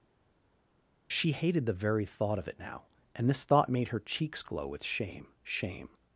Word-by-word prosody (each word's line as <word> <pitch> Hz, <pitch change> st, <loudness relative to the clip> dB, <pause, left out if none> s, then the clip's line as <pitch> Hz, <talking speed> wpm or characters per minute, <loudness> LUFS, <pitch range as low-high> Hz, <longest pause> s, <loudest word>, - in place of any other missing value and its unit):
She 160 Hz, -3 st, +4 dB
hated 165 Hz, 0 st, +1 dB
the 115 Hz, -, +1 dB
very 105 Hz, +2 st, +1 dB
thought 105 Hz, +2 st, -1 dB
of 90 Hz, -, -10 dB
it -, -, -8 dB
now, -, -, -11 dB, 0.3 s
and 120 Hz, +1 st, +2 dB
this 140 Hz, 0 st, +4 dB
thought 145 Hz, +1 st, +7 dB
made 125 Hz, -1 st, 0 dB
her 115 Hz, -, -2 dB
cheeks 155 Hz, +7 st, -1 dB
glow 70 Hz, -, -6 dB
with 70 Hz, +1 st, -8 dB
shame -, -, -3 dB, 0.2 s
shame. -, -, -4 dB
120 Hz, 175 wpm, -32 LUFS, 105-145 Hz, 0.3 s, thought